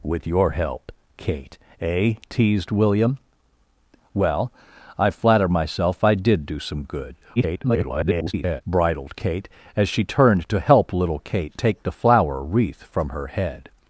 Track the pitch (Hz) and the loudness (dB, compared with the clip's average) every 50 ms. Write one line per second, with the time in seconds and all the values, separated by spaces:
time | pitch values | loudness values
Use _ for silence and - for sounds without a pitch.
0 | - 76 82 80 - 85 85 92 95 82 78 90 85 73 62 - _ - - _ | -4 -4 -4 -4 -4 -2 2 2 2 2 0 -2 -4 -4 -4 -8 _ -20 -20 _
1 | _ _ _ - - - 82 69 65 - - _ _ _ - _ - 82 85 90 | _ _ _ -8 -6 -6 -6 -6 -8 -16 -20 _ _ _ -12 _ -4 -2 0 0
2 | 101 117 113 - - _ - - 117 104 104 101 87 - 110 101 107 104 101 104 | 0 0 -2 -4 -10 _ 0 2 2 2 2 0 -2 -2 0 2 2 2 4 2
3 | 113 120 139 - _ _ _ _ _ _ _ _ _ _ _ _ _ _ _ _ | 2 0 -2 -4 _ _ _ _ _ _ _ _ _ _ _ _ _ _ _ _
4 | _ _ _ 98 95 82 73 80 113 127 _ _ - _ - - - - - - | _ _ _ 0 0 0 0 -2 -4 -4 _ _ -20 _ -20 -20 -20 -16 -4 0
5 | 98 104 - - - 113 110 107 98 87 87 82 80 80 - - 87 90 90 _ | 0 0 0 2 4 4 4 4 4 2 2 0 -2 -2 -2 -2 0 0 0 _
6 | - 107 107 98 92 117 107 85 73 71 76 71 - - - 73 69 - - 73 | 2 2 2 2 2 2 2 2 0 -8 -10 -10 -8 -8 -8 -8 -8 -8 -8 -10
7 | 67 67 65 _ _ - - 127 - 82 87 - - 131 113 - - 65 65 76 | -10 -10 -14 _ _ -4 -4 -2 -2 -2 -4 -4 -2 -2 0 0 -2 -4 -4 -2
8 | 76 82 90 85 78 87 - 85 - 87 80 - _ - 85 90 85 85 82 71 | -2 0 -2 -2 -2 -4 -4 -4 -2 -4 -4 -4 _ -2 0 2 2 2 0 -4
9 | 69 - - - - 95 82 95 - - - - - - - 107 104 92 - - | -8 -14 -12 -6 -4 -4 -4 -4 -8 -12 -20 -20 -20 -8 -2 -2 -2 0 0 -2
10 | 101 - - - 135 120 104 90 80 - 110 95 - - 143 117 95 - - 90 | -2 -2 2 4 6 6 6 4 0 -2 -4 -2 4 6 6 6 4 2 0 -2
11 | 90 85 78 73 _ - - 98 80 73 _ - - 113 98 _ _ 92 - _ | 0 0 -2 -6 _ -4 -4 -4 -4 -6 _ -2 -2 -2 -2 _ _ -10 -8 _
12 | - 120 120 113 87 73 67 67 69 76 92 117 113 73 - _ - _ - 95 | 4 4 6 6 4 2 -2 -6 -6 -2 0 0 0 0 -4 _ -20 _ -4 -4
13 | 80 71 67 76 69 69 - 104 95 85 67 65 - - _ _ _ | -4 -4 -6 -8 -10 -6 -4 -4 -4 -4 -6 -10 -18 -20 _ _ _